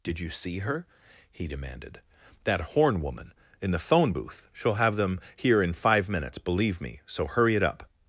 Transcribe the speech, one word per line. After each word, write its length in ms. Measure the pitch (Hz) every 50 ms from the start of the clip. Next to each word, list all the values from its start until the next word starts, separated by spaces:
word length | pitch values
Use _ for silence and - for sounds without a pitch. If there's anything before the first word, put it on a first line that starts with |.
| _
"Did 160 | 87 82 78
you 100 | 87 80
see 300 | - - - 90 85 95
her?" 280 | 98 135 143 165 180 _ _ _ _ - - - _ _
he 160 | _ - 90
demanded. 540 | 78 71 69 67 65 64 - - - - - _ _ _ _ - - - _ _
"That 180 | 110 101 85
Horn 400 | 80 - - 147 156 147 110 85
woman, 320 | 76 69 64 60 - - _ _ _ _ _ _
in 100 | - 98
the 80 | 87 80
phone 340 | - - 160 170 170 117
booth? 360 | 87 - - - - - - _ _
She'll 220 | - - 120 104
have 200 | 107 117 113 104
them 240 | 104 101 92 92 90 - - -
here 260 | - - 127 117 104
in 120 | 95 85 85
five 340 | - - 117 110 104 95
minutes, 300 | 101 98 82 71 65 -
believe 420 | - _ 90 87 90 113 107 90 87
me, 220 | 69 60 58 - _
so 220 | - - - 80
hurry 280 | 73 - 120 117 117 110
it 80 | 104 95
up!" 260 | 82 - - - _ _ _ _